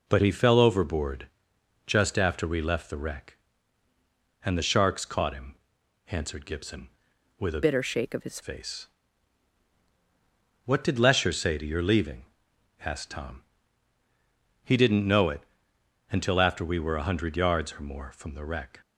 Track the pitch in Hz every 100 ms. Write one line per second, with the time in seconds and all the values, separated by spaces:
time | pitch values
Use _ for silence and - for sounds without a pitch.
0 | _ 104 101 92 123 117 117 98 80 80
1 | 69 65 - _ _ _ _ _ - 110
2 | 98 - 92 - 82 82 80 85 - 73
3 | 78 73 - _ _ _ _ _ _ _
4 | _ _ _ _ 98 90 - 107 95 90
5 | - - 78 64 67 - _ _ _ _
6 | _ 80 76 78 73 76 - 71 69 _
7 | _ _ _ _ 95 78 156 135 - 120
8 | 120 - - - - - - - - _
9 | _ _ _ _ _ _ _ _ _ _
10 | _ _ _ _ _ _ - 139 175 120
11 | 120 135 92 80 90 76 78 82 87 110
12 | 71 64 - _ _ _ _ _ 80 71
13 | - 73 67 65 _ _ _ _ _ _
14 | _ _ _ _ _ _ - 123 123 104
15 | 101 104 85 73 _ _ _ _ _ _
16 | _ 98 - 90 90 - 82 87 80 78
17 | 78 82 82 78 90 85 76 - 71 69
18 | 67 - 78 71 76 80 69 - _